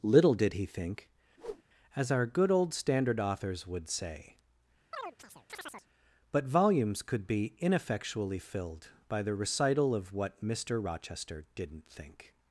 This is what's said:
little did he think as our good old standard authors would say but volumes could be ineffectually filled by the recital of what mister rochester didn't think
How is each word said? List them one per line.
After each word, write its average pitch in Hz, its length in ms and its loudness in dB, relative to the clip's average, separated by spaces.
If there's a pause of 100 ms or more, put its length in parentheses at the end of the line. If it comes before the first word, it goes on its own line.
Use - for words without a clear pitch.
little 135 300 8
did 104 200 2
he 98 120 -4
think 92 460 -8 (840)
as 135 160 0
our 123 140 4
good 185 260 2
old 180 220 4
standard 123 480 2
authors 98 440 -2
would 87 220 -6
say - 460 -8 (2000)
but 143 100 2
volumes 135 580 2
could 110 240 -4
be 107 340 0
ineffectually 107 800 -2
filled 85 500 -8 (180)
by 107 160 -2
the 104 100 0
recital 135 600 2
of 95 160 -4
what 98 320 -4
mister 113 380 -2
rochester 82 640 -8 (100)
didn't 78 340 -10
think - 460 -18 (160)